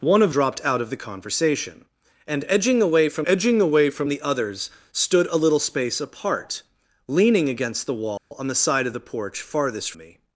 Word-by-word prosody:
One 190 +10 +5
of 190 -7 +2
dropped 140 -3 0
out 125 -2 +1
of 120 - -6
the - - -6
conversation, 105 +9 -3 0.4
and, 145 -1 -3
edging 220 +5 +4
away 165 -5 +5
from 150 0 -4
edging 210 +5 +3
away 150 -5 +5
from 145 +1 -3
the 145 0 -3
others, 105 -9 -3 0.2
stood 175 -1 +3
a 165 - +1
little 155 -1 +4
space 125 -4 -1
apart, - - -5 0.5
leaning 190 - +4
against 125 -3 -3
the 135 - -3
wall 110 -2 -8
on 135 0 -5
the 130 - -3
side 135 0 +3
of 125 - -5
the 120 - -8
porch 100 -3 -8
farthest 140 -7 -3
me. 80 +1 -23
145 Hz, 190 wpm, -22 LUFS, 125-165 Hz, 0.5 s, One